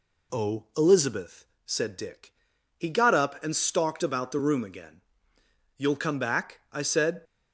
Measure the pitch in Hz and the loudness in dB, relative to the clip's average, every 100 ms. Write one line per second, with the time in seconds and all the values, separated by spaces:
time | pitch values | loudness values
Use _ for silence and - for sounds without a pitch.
0 | _ _ _ 127 104 110 - - 160 190 | _ _ _ -4 -2 -4 -6 2 6 6
1 | 139 107 87 - _ _ - - 113 92 | 6 -4 -10 -20 _ _ -10 -4 -4 -6
2 | 98 65 - _ _ _ _ _ 170 160 | -12 -12 -20 _ _ _ _ _ -4 2
3 | 240 170 143 - 156 151 - 185 160 156 | 4 4 2 -2 -6 -4 -2 0 -2 -2
4 | 170 131 127 147 143 139 101 92 80 80 | -4 -4 -4 -2 0 0 -2 -12 -18 -20
5 | _ _ _ _ _ _ _ _ 139 143 | _ _ _ _ _ _ _ _ -2 -2
6 | 160 143 120 139 - - _ 147 147 165 | -4 -2 -2 -2 -4 -20 _ -6 -2 0
7 | 156 180 - _ _ | 0 -4 -18 _ _